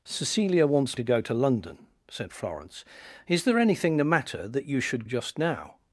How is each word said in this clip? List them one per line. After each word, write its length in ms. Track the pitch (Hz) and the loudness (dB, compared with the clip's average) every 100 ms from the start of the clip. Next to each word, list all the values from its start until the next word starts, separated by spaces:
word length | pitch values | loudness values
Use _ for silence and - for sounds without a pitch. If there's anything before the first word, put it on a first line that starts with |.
"Cecilia 600 | - - 143 - 202 175 | -10 -6 -2 0 2 4
wants 320 | 151 143 135 | 4 4 0
to 80 | - | -4
go 180 | 117 120 | 0 0
to 140 | - | 0
London," 520 | 120 135 120 82 71 - _ _ | 0 2 2 -2 -16 -20 _ _
said 240 | - 98 | -12 -12
Florence. 520 | - 101 78 76 - - - - - - | -8 -8 -8 -12 -20 -20 -20 -20 -20 -2
"Is 180 | 175 | 0
there 140 | 254 233 | 2 4
anything 380 | 226 185 175 151 | 4 4 2 2
the 80 | |
matter 440 | 147 165 - 85 98 | 4 2 0 -10 -6
that 160 | 135 | -6
you 160 | 143 135 | -2 -4
should 240 | - 120 | -2 -6
just 340 | 107 123 - - | -4 -6 -6 -4
now?" 400 | 165 107 71 - _ | -4 -4 -10 -20 _